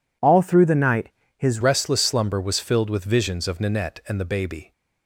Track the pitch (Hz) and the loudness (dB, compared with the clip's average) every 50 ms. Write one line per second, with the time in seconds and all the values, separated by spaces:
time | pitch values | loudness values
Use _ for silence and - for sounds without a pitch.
0 | _ _ _ _ - 139 165 185 180 - 175 180 180 160 160 143 139 131 117 113 | _ _ _ _ 4 4 4 4 4 4 4 4 4 6 4 2 2 0 0 -2
1 | - - _ _ _ _ _ _ - 131 117 110 113 131 135 - - - 139 - | -4 -8 _ _ _ _ _ _ -2 -2 0 2 0 0 0 0 -2 -2 -2 -2
2 | - - - 120 107 101 101 98 92 98 95 - - - 123 117 110 101 104 101 | -2 0 0 -2 -2 0 -2 -4 -4 -4 -6 -6 -2 0 0 0 0 -2 -4 -6
3 | 90 101 113 120 104 95 90 85 - 95 90 - 107 104 104 107 95 76 _ - | -2 0 0 0 0 0 -6 -6 -6 -6 -4 -4 -2 -2 -2 -2 -4 -6 _ -14
4 | _ - 107 98 92 87 104 98 95 90 80 80 - _ _ _ _ _ _ _ | _ -6 -6 -6 -4 -4 -4 -4 -4 -6 -8 -12 -16 _ _ _ _ _ _ _
5 | _ | _